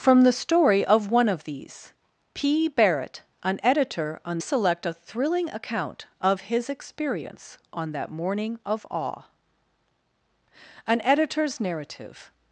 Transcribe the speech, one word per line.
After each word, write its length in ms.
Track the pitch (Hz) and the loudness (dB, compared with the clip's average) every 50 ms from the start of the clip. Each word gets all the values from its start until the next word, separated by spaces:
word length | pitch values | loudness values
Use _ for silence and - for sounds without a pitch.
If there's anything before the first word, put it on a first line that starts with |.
| - | 6
From 160 | 262 254 254 254 | 6 8 8 8
the 100 | 254 240 | 6 4
story 500 | - - - 330 349 330 240 196 202 - | 2 -2 2 4 4 6 6 4 4 4
of 280 | - 208 220 208 196 | 4 4 2 4 2
one 180 | 226 240 240 220 | 2 2 2 2
of 140 | 190 156 - | 0 -2 -6
these, 500 | 160 147 131 - - - - - - _ _ _ _ _ _ _ _ _ | -10 -10 -10 -10 -14 -18 -20 -20 -20 _ _ _ _ _ _ _ _ _
P. 340 | - - 285 294 311 320 | -2 0 0 2 2 0
Barrett, 540 | 311 - - 220 190 165 139 127 - - - _ _ _ _ - | 0 2 4 4 4 2 0 -4 -8 -14 -20 _ _ _ _ -4
an 160 | 190 190 - | -4 -4 2
editor 580 | - 233 277 311 269 269 - 175 156 151 156 - _ | 2 2 2 2 0 -2 -2 -4 -4 -4 -6 -8 _
on 140 | 170 170 165 | -6 -6 -6
select 440 | - - 302 247 202 180 175 - - | -4 -2 -2 0 2 0 0 0 -4
a 80 | 175 | -6
thrilling 560 | 165 _ _ - - 226 269 311 349 359 359 311 | -6 _ _ -12 -6 -4 -2 0 0 -2 -2 -4
account 560 | - 220 - - 226 233 - - - - - _ _ _ | -6 -10 -8 -6 -6 -4 -4 -6 -8 -14 -20 _ _ _
of 300 | 185 185 196 190 - - | 0 0 0 0 -2 -2
his 180 | 233 240 233 - | -2 -2 -2 -4
experience 920 | 277 277 - - _ - 302 294 226 165 139 - - - - - - _ _ _ | -8 _ -10 -20 _ -6 -4 -4 -4 -4 -6 -10 -14 -16 -20 -20 -20 _ _ _
on 200 | - 165 160 156 | -8 -6 -6 -6
that 180 | 151 143 120 - | -4 -6 -6 -6
morning 480 | 151 160 165 185 202 208 214 220 233 226 _ | -6 -4 -4 -2 -2 -2 -4 -4 -6 -8 _
of 180 | 196 214 220 - - | -4 -4 -4 -4 -8
awe. 360 | - 165 143 131 - - - _ _ _ _ _ _ _ _ _ _ _ _ _ _ _ _ _ _ _ _ _ _ _ _ _ _ - - - - - _ - | -6 -4 -4 -4 -8 -8 -16 _ _ _ _ _ _ _ _ _ _ _ _ _ _ _ _ _ _ _ _ _ _ _ _ _ _ -20 -20 -20 -20 -10 _ 0
AN 120 | 226 233 | 0 0
EDITOR'S 580 | - 240 285 285 311 - - 302 311 285 247 - | 4 2 4 4 2 0 0 -2 -2 -2 -2 -4
NARRATIVE. 720 | 214 185 170 156 147 - - - 117 98 - - - - _ _ _ _ | -4 -4 -4 -6 -8 -10 -12 -14 -14 -16 -16 -20 -20 -20 _ _ _ _